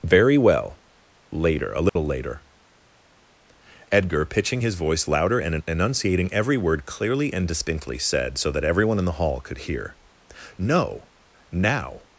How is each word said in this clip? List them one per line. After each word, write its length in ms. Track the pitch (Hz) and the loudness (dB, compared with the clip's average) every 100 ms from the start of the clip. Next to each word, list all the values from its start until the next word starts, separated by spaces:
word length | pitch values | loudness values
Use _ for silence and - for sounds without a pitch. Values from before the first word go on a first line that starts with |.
"Very 340 | 80 92 123 143 | 6 6 6 6
well, 400 | 113 69 50 - _ _ _ _ _ | 6 4 -2 -14 _ _ _ _ _
later, 400 | 78 82 78 50 | -2 0 0 -2
a 80 | 58 | 0
little 240 | 87 85 | 0 0
later." 360 | 76 65 65 - - _ _ _ _ _ _ _ _ _ _ _ - - - | -2 -4 -6 -10 -16 _ _ _ _ _ _ _ _ _ _ _ -20 -20 2
Edgar, 340 | 101 92 76 | 2 2 -2
pitching 360 | 76 107 - 127 | 0 -2 -2 -2
his 160 | 117 90 | -2 -2
voice 320 | 78 80 - | 0 0 0
louder 320 | 76 90 120 | 2 2 0
and 220 | 82 80 80 | 0 -4 -4
enunciating 680 | 82 101 135 98 90 90 | 0 0 0 0 2 0
every 240 | 104 113 135 | 0 0 2
word 300 | 85 78 - | 2 0 -4
clearly 460 | - 104 135 147 | -4 -2 0 -2
and 140 | 92 87 | -2 -2
distinctly, 520 | - - 80 65 62 | -2 -4 -4 -6 -6
said, 400 | - 71 62 - | -2 -2 -2 -4
so 120 | 76 | -2
that 120 | 71 | 0
everyone 360 | 76 85 107 104 | 2 2 2 2
in 40 | |
the 160 | 90 80 | 0 0
hall 200 | 82 64 | -2 -2
could 280 | - - - | -8 -12 -8
hear: 280 | 69 - - _ _ _ - - - | -8 -8 -16 _ _ _ -20 -20 -6
"No, 500 | 101 170 80 - - _ _ _ _ | 0 2 0 -6 -16 _ _ _ _
now. 540 | 87 104 135 65 - - | 0 0 0 -4 -12 -20